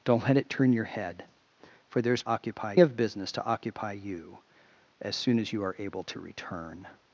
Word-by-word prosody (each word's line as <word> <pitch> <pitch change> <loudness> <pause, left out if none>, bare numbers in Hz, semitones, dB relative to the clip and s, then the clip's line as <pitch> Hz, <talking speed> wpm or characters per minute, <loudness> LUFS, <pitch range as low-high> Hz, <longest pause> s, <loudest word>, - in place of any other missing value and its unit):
Don't 120 0 +3
let 135 0 +6
it 140 - +1
turn 130 -2 +5
your 110 -2 +1
head, - - -8 0.6
for 125 - 0
there's 120 0 +1
occupy 115 -1 -3
of 155 -9 +8
business 105 -5 -2
to - - -4
occupy 110 -2 -3
you 100 -5 -11 0.6
as - - -3
soon 120 -3 +3
as 105 - -4
you 105 -3 -2
are 95 -1 -3
able 100 -2 -7
to - - -9
return. 80 -3 -11
110 Hz, 185 wpm, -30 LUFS, 100-120 Hz, 0.6 s, of